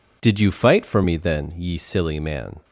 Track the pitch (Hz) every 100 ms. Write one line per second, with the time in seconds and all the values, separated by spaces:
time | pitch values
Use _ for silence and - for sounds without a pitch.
0 | _ _ 120 101 104 - 123 190 - 104
1 | 90 82 85 78 73 85 87 85 - 98
2 | 82 76 78 73 50 - _